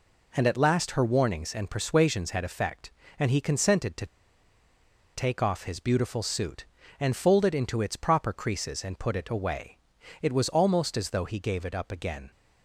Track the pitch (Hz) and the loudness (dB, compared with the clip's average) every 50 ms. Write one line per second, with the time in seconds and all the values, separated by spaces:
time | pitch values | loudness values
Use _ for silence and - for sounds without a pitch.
0 | _ _ _ _ _ _ - 139 123 120 110 123 143 151 165 175 - - - 147 | _ _ _ _ _ _ -2 2 2 2 4 4 4 4 4 2 0 -2 0 0
1 | 127 113 120 135 131 117 92 78 82 - - 110 104 - - 107 - - - 160 | 2 4 4 2 2 2 0 -2 -6 -8 -6 -6 -6 -4 -6 -6 -4 2 4 4
2 | 160 151 - 104 87 - - 92 90 90 - - 104 90 73 _ - - _ _ | 4 4 2 -2 -4 -2 -4 -4 -4 -4 -2 -2 -2 -2 -2 _ -20 -20 _ _
3 | - - - - 147 123 131 143 - - 147 131 - - 202 175 - 101 - - | -20 -20 -4 -2 0 2 2 2 2 0 0 2 4 4 4 2 2 -4 -6 -8
4 | - - _ _ _ _ _ _ _ _ _ _ _ _ _ _ _ _ _ _ | -10 -12 _ _ _ _ _ _ _ _ _ _ _ _ _ _ _ _ _ _
5 | _ _ _ - - 127 123 - 117 104 92 - - - 87 - _ 123 123 123 | _ _ _ -4 -2 -2 0 0 0 0 0 -2 -6 -8 -8 -4 _ 2 2 2
6 | 123 - - 117 104 - - - 104 80 - - - _ _ _ - - - _ | 2 0 -4 -4 -4 -4 -2 -4 -4 -4 -6 -12 -18 _ _ _ -20 -20 -8 _
7 | 139 135 123 - - 175 196 202 196 190 160 143 127 - - 113 104 98 - - | -2 -2 -2 4 6 6 6 6 6 2 2 0 -2 -2 0 0 0 -2 -2 -4
8 | - - 160 156 - 113 98 - - 120 101 - - - - - - 95 92 - | 2 2 2 4 2 -2 -6 -4 -4 -4 -4 -4 -6 -8 -8 -8 -8 -8 -8 -4
9 | - 120 101 95 - - 117 104 92 92 78 69 - - - _ _ _ _ _ | -4 -2 -2 -2 -4 -4 -4 -2 -2 -2 -2 -4 -8 -14 -20 _ _ _ _ _
10 | - - - - - 151 127 135 120 - - 156 185 196 180 175 156 - - 117 | -20 -20 -12 -4 -2 0 2 2 0 2 2 4 4 4 4 2 0 0 -4 -4
11 | 95 - - 98 87 - 113 101 - 107 95 90 90 87 90 92 87 _ 101 85 | -4 -2 -2 -2 -2 -2 -4 -4 -2 -2 -2 -2 -4 -4 -6 -6 -6 _ -8 -6
12 | - 92 78 69 67 67 _ _ _ _ _ _ | -6 -6 -6 -8 -12 -16 _ _ _ _ _ _